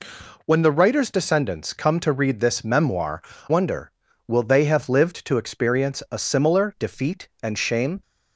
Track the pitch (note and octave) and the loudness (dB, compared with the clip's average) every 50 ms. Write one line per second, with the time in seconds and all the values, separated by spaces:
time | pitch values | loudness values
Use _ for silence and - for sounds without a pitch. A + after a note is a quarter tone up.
0 | - - - - - - - _ _ - D#3+ D#3+ E3 D#3 C#3+ D3+ F3+ G#3+ B3+ D4+ | -20 -20 -20 -20 -20 -20 -20 _ _ 2 2 4 4 4 6 6 4 4 4 2
1 | C4 - - F#3 E3 - E3 D3+ C#3 G#2 F2 D#2 - - - - - D#3 D#3+ E3+ | -2 0 -2 -4 0 0 0 0 0 -2 -4 -6 -8 -12 -12 -2 0 0 0 2
2 | - E3 C#3 C3 C#3 C3+ A#2+ G#2 A#2 A#2+ - - - A2 A#2 D3 E3 C3 G2 F2 | 0 0 0 0 0 0 0 0 0 0 0 -2 -4 0 0 2 2 2 0 -2
3 | E2 D2+ D2+ - - - - - - - D3+ F3 F#3+ C3+ F2+ C#2 - _ _ _ | -4 -4 -6 -10 -12 -20 -20 -20 -4 0 0 0 0 -2 -4 -6 -8 _ _ _
4 | _ _ _ _ _ - A2+ A#2+ A2+ G#2+ C3+ C#3 D3+ D3 D#3 C#3+ - - B2 C#3 | _ _ _ _ _ -2 0 0 2 4 2 2 4 2 0 0 0 0 2 2
5 | D#3+ F3 - - _ - C#3+ A#2 G#2 - - _ A#2+ A#2 B2 C3 C3+ C#3 C3+ - | 2 2 0 -12 _ -2 -2 -2 -2 -6 -6 _ -2 0 0 0 -2 -2 -6 -8
6 | - _ - A2 - - - C3+ C#3+ D#3 F3 F#3+ G3+ G#3 - _ A#2 G2+ - - | -12 _ -10 -8 -6 -2 0 2 2 2 2 2 0 -2 -4 _ -8 -8 -6 -4
7 | C3 D3 F#3+ _ - _ _ _ - A2+ G#2+ - - - A#2 A#2 B2 C#3+ F3+ G3 | -4 -4 -4 _ -14 _ _ _ -8 -6 -6 -4 -4 -2 -2 -2 -2 -2 -4 -8
8 | _ _ _ _ _ _ _ | _ _ _ _ _ _ _